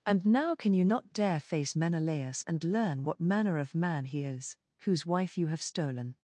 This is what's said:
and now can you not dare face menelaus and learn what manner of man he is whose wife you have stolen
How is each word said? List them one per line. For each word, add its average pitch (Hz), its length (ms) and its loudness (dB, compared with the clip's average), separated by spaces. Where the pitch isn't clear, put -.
and 202 200 2
now 285 300 4
can 202 180 2
you 185 100 6
not 214 300 2
dare 196 260 2
face 143 360 -4
menelaus 156 720 -2
and 160 160 -2
learn 170 400 0
what 147 160 -4
manner 190 400 2
of 139 160 -6
man 165 300 0
he 143 180 -6
is 135 340 -8
whose 165 220 0
wife 175 300 -2
you 170 120 0
have 160 120 -4
stolen 123 560 -4